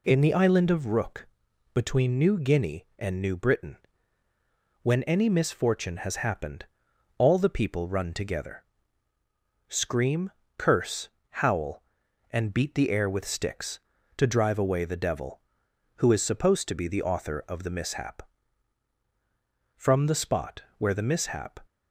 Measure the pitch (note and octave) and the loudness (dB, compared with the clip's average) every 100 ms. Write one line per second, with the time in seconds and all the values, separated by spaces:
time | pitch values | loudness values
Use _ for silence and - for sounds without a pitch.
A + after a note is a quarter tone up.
0 | - C3 D3+ E3+ F#3 F#3 F3+ E3+ B2 A2 | 2 4 4 4 4 4 4 0 0 0
1 | - - - _ _ _ _ - - C3+ | -2 -10 -20 _ _ _ _ -2 0 0
2 | B2+ B2+ E3 G#3 C3+ D3 F2+ D2+ _ - | 2 2 2 2 2 2 2 -6 _ -8
3 | G2+ F#2 F#2+ F2+ A#2+ C3+ D#2 - _ _ | -4 -2 -2 0 2 2 -2 -16 _ _
4 | _ _ _ _ _ _ _ _ B2 B2 | _ _ _ _ _ _ _ _ 0 0
5 | C3 F3 A3+ F3 D#3+ - A#2+ A2 - E2+ | 2 2 2 2 0 0 0 0 -4 -6
6 | F#2+ - A#2 F#2 D2+ C#2+ - _ _ _ | -6 -4 -4 -4 -8 -10 -18 _ _ _
7 | _ _ B2+ F#3 F#3+ - G#2 F2 F2 F#2+ | _ _ 4 4 2 0 -2 -2 -2 -2
8 | F2 E2 G2+ E2 - - _ _ _ _ | -2 -6 -6 -6 -6 -16 _ _ _ _
9 | _ _ _ _ _ _ _ - - A#2+ | _ _ _ _ _ _ _ -6 -2 0
10 | B2+ D#3 F#3+ _ _ - - G#2 - - | 0 -2 -6 _ _ -2 2 2 0 -10
11 | - _ _ - C3+ F2+ D2 - _ _ | -12 _ _ -2 0 0 -2 -10 _ _
12 | _ _ _ A#2 A2 A#2 C#3+ - C#3 G#2 | _ _ _ -4 0 0 0 0 0 2
13 | G2+ F#2+ - - - - - - _ _ | 0 -2 -6 -4 -6 -6 -12 -14 _ _
14 | _ - C3 A#2 G#2+ G#2 F#2+ F2 E2+ F2+ | _ -2 2 2 2 0 0 0 -2 -2
15 | F2+ D#2 C2 - _ _ _ _ _ _ | -4 -4 -8 -14 _ _ _ _ _ _
16 | B2 A2 - G#2 F#3 G3 - F#2+ E2+ G2 | 4 4 0 0 2 2 -2 -4 -2 -2
17 | - F2+ - D2+ - F2 F2+ F2 - - | -2 -2 -4 -8 -8 -8 -6 -6 -6 -8
18 | - - - _ _ _ _ _ _ _ | -10 -14 -20 _ _ _ _ _ _ _
19 | _ _ _ _ _ _ _ _ - C3 | _ _ _ _ _ _ _ _ 2 4
20 | D3 D#3 - G2 C2 - - _ G#2+ G2 | 4 0 -2 -4 -4 -14 -20 _ -2 0
21 | A2 E3 - D2+ - - - _ _ | -2 -2 -4 -8 -12 -16 -20 _ _